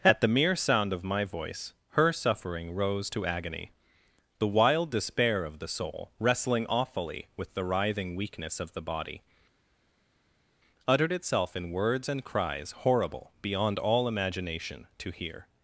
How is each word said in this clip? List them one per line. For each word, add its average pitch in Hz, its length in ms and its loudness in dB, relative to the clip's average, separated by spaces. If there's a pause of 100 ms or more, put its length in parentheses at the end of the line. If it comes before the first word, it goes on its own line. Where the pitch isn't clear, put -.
At 110 160 8
the 117 80 4
mere 147 280 4
sound 107 380 2
of 90 100 -4
my 101 220 0
voice, 85 480 -8 (160)
her 160 220 4
suffering 87 640 -2
rose 98 380 0
to 98 160 -2
agony; 85 420 -4 (680)
the 107 80 4
wild 131 420 4
despair 113 560 0
of 76 140 -10
the - 80 -6
soul - 420 -8 (100)
wrestling 120 460 2
awfully 101 600 -2 (100)
with 90 160 -8
the 95 100 -2
writhing 92 520 0
weakness 90 440 -6
of 82 140 -6
the 87 80 -6
body, 78 400 -6 (1700)
uttered 151 240 4
itself 120 420 -2
in 87 160 -6
words 113 380 0
and 139 160 -4
cries 78 540 -4
horrible, 120 520 0 (100)
beyond 101 380 0
all 120 300 2
imagination, 90 800 -4 (120)
to 92 120 -6
hear. 82 360 -10 (160)